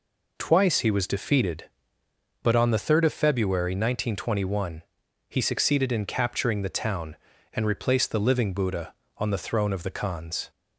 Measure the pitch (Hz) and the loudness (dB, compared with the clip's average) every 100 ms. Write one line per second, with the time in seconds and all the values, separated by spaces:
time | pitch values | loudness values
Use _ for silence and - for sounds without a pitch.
0 | _ _ _ _ - 170 196 - 113 101 | _ _ _ _ 4 6 6 2 2 2
1 | 92 98 - 143 95 80 - _ _ _ | 0 -4 2 2 2 -4 -10 _ _ _
2 | _ _ _ _ 120 117 120 110 - 156 | _ _ _ _ 2 4 4 0 2 2
3 | 160 - 156 127 101 92 90 92 113 127 | 2 2 0 2 0 0 0 0 -2 -2
4 | 123 101 - 101 95 104 90 80 - _ | -4 -4 -2 -2 0 -2 -4 -6 -14 _
5 | _ _ _ 135 - 117 - 143 131 113 | _ _ _ -2 -2 -2 0 0 2 -2
6 | 101 - 123 - 120 104 95 - 113 92 | -2 -2 -2 -2 -2 0 -4 -4 -4 -4
7 | 80 78 _ _ _ - 107 104 - 131 | -6 -12 _ _ _ -2 -2 0 0 0
8 | - 107 110 127 104 92 95 87 80 _ | 0 0 2 2 0 0 -2 -2 -8 _
9 | _ - 107 101 - 113 104 95 90 - | _ -6 -2 -2 -2 0 0 -2 -4 -4
10 | 101 85 82 - - _ _ | -4 -4 -8 -8 -10 _ _